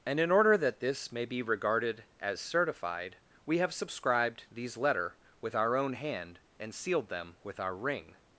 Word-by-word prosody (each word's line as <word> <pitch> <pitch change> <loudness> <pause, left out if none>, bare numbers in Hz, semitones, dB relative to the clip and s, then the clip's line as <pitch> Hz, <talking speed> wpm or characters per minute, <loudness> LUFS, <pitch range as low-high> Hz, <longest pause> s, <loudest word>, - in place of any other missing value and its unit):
And 140 +3 0
in 165 +2 +4
order 215 +2 +9
that - - 0
this 130 +1 -2
may 120 0 -3
be 125 0 -4
regarded 115 -1 0
as 100 - -3
certified, 90 - -1 0.3
we 160 +3 +2
have 180 0 +2
subscribed 120 - 0
these 120 0 -8
letter 145 +3 +1 0.2
with 115 - -6
our 115 +3 +3
own 135 0 +1
hand 90 - -6 0.2
and 110 +1 -9
sealed 180 +8 -1
them 85 0 -7
with 100 - -11
our 95 0 -3
ring. - - -4
120 Hz, 180 wpm, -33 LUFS, 105-145 Hz, 0.3 s, order